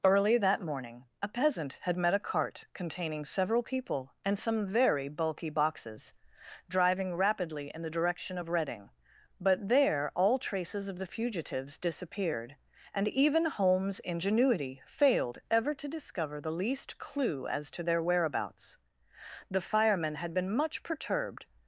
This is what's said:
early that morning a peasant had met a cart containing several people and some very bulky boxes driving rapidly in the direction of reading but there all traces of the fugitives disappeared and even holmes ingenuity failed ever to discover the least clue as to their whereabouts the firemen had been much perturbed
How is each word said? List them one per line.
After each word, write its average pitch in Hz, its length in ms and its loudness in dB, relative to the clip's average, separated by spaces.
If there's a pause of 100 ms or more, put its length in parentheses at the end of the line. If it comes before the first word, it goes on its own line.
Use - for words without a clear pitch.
early 202 360 6
that 196 240 2
morning 127 420 -6 (160)
a 208 60 -2
peasant 220 520 0
had 180 160 -2
met 175 200 2
a 202 40 0
cart - 540 -2
containing 160 500 -4
several 196 380 2
people 175 540 -4 (100)
and 202 140 0
some 220 280 0
very 190 420 2
bulky 156 420 -2
boxes 151 640 -2 (520)
driving 185 460 2
rapidly 170 580 0
in 165 120 -8
the 160 120 -4
direction 175 440 -2
of 170 100 -6
reading 135 440 -2 (500)
but 190 260 2
there 196 480 2
all 208 220 4
traces 196 500 -4
of 190 80 -6
the 180 120 -4
fugitives 156 680 -4
disappeared 151 800 -2 (380)
and 208 160 0
even 285 340 4
holmes 190 560 2
ingenuity 180 840 0
failed 165 540 2 (120)
ever 226 220 2
to 285 200 -6
discover 156 460 -4
the 160 180 -4
least 226 400 -4
clue 170 520 -2
as 147 220 -4
to 175 120 -8
their 170 180 2
whereabouts 160 760 0 (760)
the 185 80 2
firemen 185 560 2
had 165 180 -4
been 185 160 0
much 277 320 0
perturbed 139 640 -4 (220)